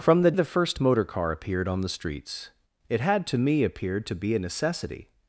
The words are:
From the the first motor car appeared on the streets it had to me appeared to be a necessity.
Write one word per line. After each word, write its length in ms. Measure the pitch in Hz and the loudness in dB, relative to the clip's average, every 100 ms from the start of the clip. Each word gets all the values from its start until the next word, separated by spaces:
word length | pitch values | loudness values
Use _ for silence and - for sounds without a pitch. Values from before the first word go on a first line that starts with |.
From 220 | - 170 | 6 6
the 80 | 175 | 6
the 140 | 180 | 4
first 340 | 156 175 175 - | 0 0 -2 2
motor 240 | 131 120 | 4 4
car 300 | 95 98 85 | 2 -2 -2
appeared 340 | 80 - 92 92 | -2 -4 -2 0
on 140 | 92 | -2
the 80 | 95 | -2
streets 600 | - 85 71 - - - _ _ _ _ | -4 -6 -8 -10 -14 -14 _ _ _ _
it 120 | 110 | -2
had 260 | 151 202 175 | 0 -2 0
to 100 | 123 | 0
me 280 | 135 151 | 2 2
appeared 420 | 104 - 95 95 110 | 0 -2 -4 -4 -4
to 80 | |
be 180 | 92 101 | -4 -2
a 60 | 110 | -2
necessity. 720 | 90 - 156 170 - - - _ | -2 -4 -4 -4 -8 -10 -16 _